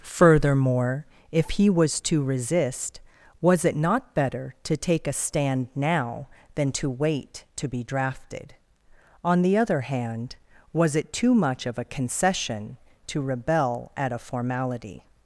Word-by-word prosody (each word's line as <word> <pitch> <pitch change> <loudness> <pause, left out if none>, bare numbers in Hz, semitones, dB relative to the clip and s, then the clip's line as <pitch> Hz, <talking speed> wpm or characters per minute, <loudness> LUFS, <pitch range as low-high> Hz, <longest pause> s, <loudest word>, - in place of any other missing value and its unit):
Furthermore, 140 -5 +4 0.3
if 160 -1 +1
he 205 -1 +5
was 165 -7 +3
to 155 -4 +1
resist, 130 +2 -1 0.4
was 180 0 +5
it 165 - +2
not 235 - 0
better 130 -2 -2
to 160 - 0
take 165 -1 -1
a 145 - -1
stand 135 -3 0
now 140 -3 -1 0.3
than 145 -3 0
to 145 - -2
wait 140 +1 -3
to 145 - -4
be 125 -2 -6
drafted? 130 +2 -6 0.7
On 175 +1 +4
the 185 +3 +4
other 195 -10 +2
hand, 120 -2 -6 0.4
was 160 -1 +3
it 155 - -2
too 245 +1 +3
much 150 - +2
of 120 -1 -5
a 120 - -5
concession 125 - -2 0.3
to 150 - -3
rebel 130 -1 -1
at 135 -2 -2
a 120 - -4
formality'? 125 -4 -5
140 Hz, 145 wpm, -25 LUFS, 125-165 Hz, 0.7 s, he